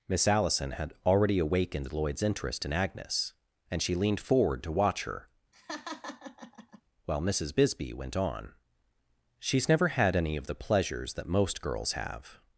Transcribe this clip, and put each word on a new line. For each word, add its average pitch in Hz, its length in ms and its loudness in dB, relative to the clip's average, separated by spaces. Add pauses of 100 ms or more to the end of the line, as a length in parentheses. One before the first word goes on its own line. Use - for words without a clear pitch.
Miss 95 200 2
Allison 92 440 2
had 73 220 -6 (120)
already 98 340 6
awakened 78 540 0
Lloyd's 76 300 0
interest 101 420 -2
in 73 80 -2
Agnes, - 600 -4 (360)
and 85 120 -2
she 90 140 -2
leaned 101 240 2
forward 85 440 2
to 82 80 -6
watch 92 320 0
her, - 260 -10 (1800)
while 76 160 -4
Missus 82 320 -2
Bisbee 73 400 2
went 65 240 -8
on. 60 360 -2 (880)
"She's - 300 0
never 160 200 4
had 101 260 4
any 80 220 2
of 71 100 -6
the 73 80 -6
pleasures 67 600 0
that - 120 -8
most 92 360 0
girls 55 300 -4
have. - 480 -10 (180)